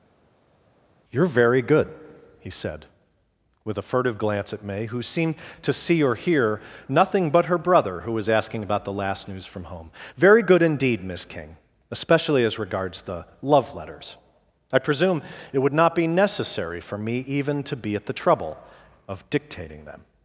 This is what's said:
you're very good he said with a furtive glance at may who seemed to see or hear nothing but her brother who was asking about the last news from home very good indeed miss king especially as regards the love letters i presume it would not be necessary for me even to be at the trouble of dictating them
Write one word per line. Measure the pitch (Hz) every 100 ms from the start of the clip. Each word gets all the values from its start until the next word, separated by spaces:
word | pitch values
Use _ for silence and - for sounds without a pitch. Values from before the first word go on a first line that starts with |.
| _ _ _ _ _ _ _ _ _ _ _
you're | 127 180
very | 123 117 127
good | 120 151 - - - - - _
he | -
said | - 95 76 - _ _ _ _ _ _ _
with | 110 101
a |
furtive | - 127 127 101
glance | 107 104 98
at | 104
may | 104 98 113
who | 123
seemed | 117 175 165 151 - -
to | -
see | 135 - 170
or | 139
hear | 113 - 156 110 107 - - -
nothing | 139 190 202 165
but | 170 160
her | 175
brother | 170 175 107 90
who | 85
was | 113 104
asking | 110 - 117
about | 101 104
the | 101
last | 101 98 98 -
news | 95 -
from | 95
home | 82 87 82 - - -
very | 180 220
good | 185 180
indeed | 165 143 131 107
miss | 95 87
king | - 87 76 85 _ _ _
especially | - - 165 - 139
as | 113 107
regards | 98 98 92 -
the | - 87 85 _
love | 135 143 113
letters | 90 78 76 - - _ _ _ _ _
i | 131
presume | - 139 185 170 - - -
it | 135
would | 135
not | 147 165
be | 165 165
necessary | 170 202 - 113 - 85 85
for | - 104
me | 110 120 131
even | 139 139 143
to | 139 131
be | 107
at | 101 -
the |
trouble | - 185 151 80 78 - - - _ -
of | 95 _
dictating | 147 143 - 78 76 73
them | 71 _ _